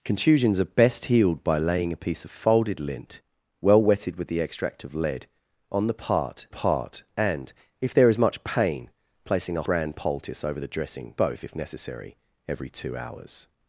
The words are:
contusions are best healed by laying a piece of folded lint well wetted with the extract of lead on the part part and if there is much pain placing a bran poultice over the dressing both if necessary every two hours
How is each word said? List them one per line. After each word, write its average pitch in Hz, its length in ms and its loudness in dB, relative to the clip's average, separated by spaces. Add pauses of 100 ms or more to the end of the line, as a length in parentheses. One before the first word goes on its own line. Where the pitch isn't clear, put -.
contusions 113 560 4
are 92 60 2
best - 400 4
healed 98 380 4
by 78 160 2
laying 87 340 0
a 80 40 -8
piece - 280 -6
of - 60 -14
folded 113 480 2
lint 71 420 -10 (400)
well 104 200 8
wetted 101 340 2
with 87 140 -8
the 82 120 -2
extract - 420 -6
of 71 120 -14
lead 76 320 -4 (440)
on 101 140 0
the 113 80 -2
part - 540 -2
part - 560 -2 (120)
and 85 380 -4 (260)
if 127 140 -4
there 127 160 8
is 107 80 2
much - 260 0
pain 76 460 -2 (340)
placing 90 320 -2
a 78 120 -4
bran 80 300 -2
poultice 71 500 -6
over 76 160 -4
the 69 80 -6
dressing 67 480 -8
both 73 320 -2
if - 100 -14
necessary 65 640 -8 (320)
every 69 200 -6
two 65 280 -6
hours - 500 -10 (220)